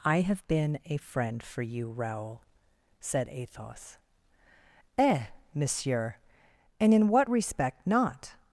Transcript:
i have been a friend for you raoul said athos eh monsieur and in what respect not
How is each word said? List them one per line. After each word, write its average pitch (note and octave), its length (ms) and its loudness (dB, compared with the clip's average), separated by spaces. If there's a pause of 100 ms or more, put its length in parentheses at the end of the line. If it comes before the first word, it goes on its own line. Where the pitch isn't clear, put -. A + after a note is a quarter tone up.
i D#3 180 2
have F#3+ 260 -2
been D3+ 380 0
a D3+ 120 -4
friend A#2 460 -4
for - 180 -8
you A#2+ 280 -6
raoul A2+ 520 -8 (580)
said - 300 -4
athos A#2 680 -14 (1000)
eh A3 280 4 (280)
monsieur B2+ 640 -2 (640)
and A3 140 8
in G#3+ 140 6
what A#3+ 220 4
respect G#3 560 -2
not G3 500 0 (180)